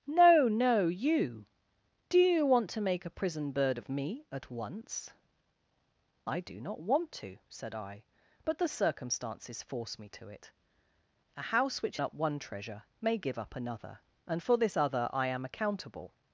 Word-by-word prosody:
"'No, 330 -2 +9
no, 225 -3 +4
you! 180 - 0 0.6
Do 360 - +5
you 355 -4 +7
want 245 -7 +5
to 220 - -3
make 185 -3 -1
a - - -5
prison 155 -5 -3
bird 135 -2 +1
of 120 - -11
me 145 - -4
at 135 -1 -9
once?' 125 - -7 1.1
"'I - - -2
do - - -13
not - - -7
want 285 - +1
to,' 95 0 -11
said 115 - -10
I, 100 -1 -9 0.4
'but 315 0 -1
the 350 - +1
circumstances 125 - -3
force 120 -3 -7
me 105 -1 -16
to - - -16
it. - - -17 0.9
A - - -7
house 250 +4 +1
which - - -3
up - - -2
one 150 -2 -1
treasure 105 -3 -10 0.2
may 225 0 +2
give 135 - -4
up 115 - -8
another, 120 -3 -8 0.3
and 165 0 -3
for 245 -1 +5
this 225 -5 +1
other 135 -5 +1
I 130 -1 +1
am 130 0 -3
accountable. 205 +8 -5
165 Hz, 170 wpm, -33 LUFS, -, 1.1 s, No